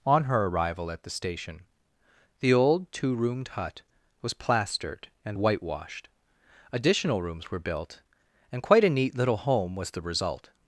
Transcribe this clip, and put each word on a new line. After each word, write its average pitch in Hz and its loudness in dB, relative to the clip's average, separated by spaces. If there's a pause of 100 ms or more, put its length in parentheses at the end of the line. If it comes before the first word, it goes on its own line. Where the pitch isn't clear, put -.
On 151 4
her 127 2
arrival 85 -2
at 82 -10
the - -14
station 87 -8 (760)
the 127 4
old 147 4
two 131 -2
roomed 123 -2
hut - -8 (400)
was 113 -6
plastered - -2 (160)
and 104 -6
whitewashed, 90 -2 (640)
additional 127 0
rooms 82 -8
were 90 -4
built, 82 -6 (520)
and 127 -6
quite 214 6
a 190 4
neat 131 0
little 123 2
home 98 0
was 92 -6
the 90 -6
result. 82 -4 (160)